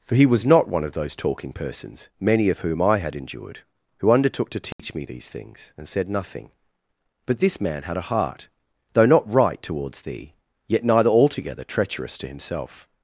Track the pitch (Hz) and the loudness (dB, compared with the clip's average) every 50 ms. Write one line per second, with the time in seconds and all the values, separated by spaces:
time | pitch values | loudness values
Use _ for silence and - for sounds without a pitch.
0 | _ - 117 127 139 131 120 107 101 131 160 160 - - 92 82 76 76 - 80 | _ 2 4 6 6 6 6 2 4 6 4 4 4 2 -2 -2 -2 -2 -6 -6
1 | 76 76 - - - 76 69 - - 67 - - 76 67 62 - - 52 - - | -6 -6 -8 -4 -4 -4 -4 -4 -8 -14 -10 -8 -10 -8 -8 -10 -12 -12 -16 -18
2 | - _ _ _ 95 104 110 113 107 98 85 - - 85 82 82 87 101 110 101 | -20 _ _ _ 0 2 2 4 2 0 0 0 -2 -4 -2 0 2 2 2 2
3 | 85 76 67 71 67 - - 58 50 - - - _ _ _ _ _ _ _ _ | -2 -6 -8 -10 -12 -12 -14 -14 -14 -16 -18 -20 _ _ _ _ _ _ _ _
4 | - 107 120 131 135 135 - - 120 _ - 104 - - - - - - - 78 | 2 4 4 4 4 0 -2 -2 -6 _ -6 -8 -8 -8 -10 -8 -10 -10 -8 -8
5 | 71 64 64 62 - - - 57 50 55 50 - - - _ - 78 - - 98 | -10 -10 -12 -12 -12 -12 -12 -12 -14 -14 -18 -20 -20 -20 _ -12 -8 -4 -4 -4
6 | 90 92 101 101 90 - - 57 55 - _ _ _ _ _ _ _ _ _ _ | -2 -2 -4 -6 -6 -6 -14 -14 -16 -16 _ _ _ _ _ _ _ _ _ _
7 | _ _ _ _ _ - 127 - 180 190 - - 101 85 76 73 71 87 82 90 | _ _ _ _ _ -4 0 0 2 0 0 0 -2 -4 -4 -6 -8 -6 -6 -6
8 | 90 - 120 113 87 65 - - - _ _ _ _ _ _ _ _ _ _ 117 | -4 -2 -2 -2 -2 -2 -6 -14 -20 _ _ _ _ _ _ _ _ _ _ 6
9 | 113 123 156 156 - 107 107 131 120 90 73 - - - 82 73 71 67 - - | 6 8 6 4 4 2 2 2 2 2 0 -6 -8 -6 -6 -6 -6 -8 -10 -10
10 | - - 64 53 53 73 _ _ _ _ _ _ _ - 110 110 117 117 113 113 | -12 -10 -12 -12 -14 -18 _ _ _ _ _ _ _ -2 0 2 4 4 4 4
11 | 110 113 107 117 135 147 - - 78 76 65 - 69 - - 113 101 - - - | 4 6 6 6 4 4 2 -4 -8 -8 -10 -10 -12 -6 -2 -2 -2 -2 -4 -8
12 | 65 - - - - 65 69 69 - - 87 78 65 - - - - _ _ _ | -8 -10 -10 -10 -10 -12 -10 -10 -8 -6 -6 -6 -8 -10 -14 -20 -20 _ _ _